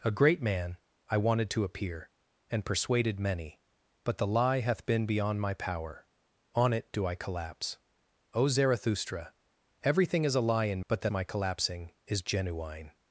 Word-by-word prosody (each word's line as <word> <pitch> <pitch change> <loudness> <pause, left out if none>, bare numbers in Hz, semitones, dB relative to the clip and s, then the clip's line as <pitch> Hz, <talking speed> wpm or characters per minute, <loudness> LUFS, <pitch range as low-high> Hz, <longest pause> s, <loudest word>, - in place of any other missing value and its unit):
A 115 - +3
great 145 +10 +6
man 90 -6 -1 0.3
I 110 - +4
wanted 110 0 +2
to 110 - +1
appear, 95 -4 -6 0.4
and 105 -3 -2
persuaded 110 +2 +2
many; 90 -6 -3 0.4
but - - -1
the - - +1
lie 125 +5 +3
hath 120 -1 -1
been 115 -2 +2
beyond 105 -1 0
my 100 -1 0
power. 85 -5 -6 0.5
On 120 0 +5
it 115 - -3
do 100 -3 -1
I 90 - -1
collapse. 85 -3 -5 0.6
O 120 +5 +4
Zarathustra, 125 -6 +1 0.5
everything 165 +2 +4
is 140 - +3
a 130 - +4
lie 115 -1 +3
in; 100 -3 -2
but 115 - 0
that 110 - 0
my 95 -2 -1
collapsing 90 -4 -2
is 105 -2 -1
GENUINE!" 80 -5 -4
105 Hz, 165 wpm, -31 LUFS, 90-115 Hz, 0.6 s, great